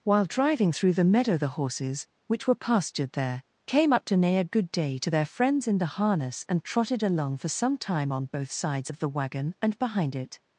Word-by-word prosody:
While 205 -1 +4
driving 260 - +2
through 180 +4 +3
the 180 0 +3
meadow 215 +1 +5
the 145 -1 -3
horses, 135 +1 -4 0.2
which 230 +3 -2
were 250 - +5
pastured 160 - -1
there, 130 -2 -3 0.2
came 295 +2 +4
up 240 - +3
to 200 - +1
neigh 180 +1 +4
a 190 - +2
good 180 0 -1
day 145 -7 -2
to 170 - -2
their 155 -2 +2
friends 255 - +1
in 205 -3 +2
the 180 - 0
harness 155 - -1
and 175 -4 0
trotted 235 0 -1
along 155 -9 0
for 165 - -5
some 255 - 0
time 150 -8 -2
on 135 0 -3
both 140 0 -7
sides 140 -4 -3
of 155 0 -9
the 155 - -1
wagon 140 +3 -4
and 215 -1 0
behind 205 - -1
it. 130 -1 -8
175 Hz, 220 wpm, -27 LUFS, 140-215 Hz, 0.2 s, meadow